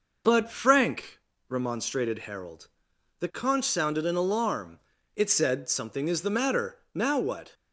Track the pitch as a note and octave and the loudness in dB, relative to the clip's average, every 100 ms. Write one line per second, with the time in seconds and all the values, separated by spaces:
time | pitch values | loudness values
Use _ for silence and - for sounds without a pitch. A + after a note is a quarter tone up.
0 | _ _ A3 A#3 A3+ - A#3 C#4 G#3 A2+ | _ _ 4 4 2 0 6 6 6 0
1 | - - _ _ _ B2+ B2 A#2 - C#3 | -10 -20 _ _ _ -4 -2 -4 -4 -2
2 | A#2 A2 - G2+ F2 D#2+ - _ _ _ | 0 -2 -6 -10 -10 -14 -20 _ _ _
3 | _ _ E3+ - B3 C4+ B3+ F3+ D3+ D3+ | _ _ -8 -4 -2 0 0 0 0 0
4 | E3 F3 F#3 A3 A3+ C3 F2 E2 _ _ | 0 0 0 0 0 -2 -6 -16 _ _
5 | _ - G#3 - C#3+ C3+ C#3 - A2+ C#3 | _ -4 0 2 2 0 -2 -4 -4 -4
6 | D3+ E3+ G3+ G#3+ C4+ F3+ G2+ - _ D#3+ | -2 -2 0 0 0 0 -2 -10 _ -2
7 | B3 C#4+ D3 F#2 E2 - _ | 0 0 -2 -4 -10 -20 _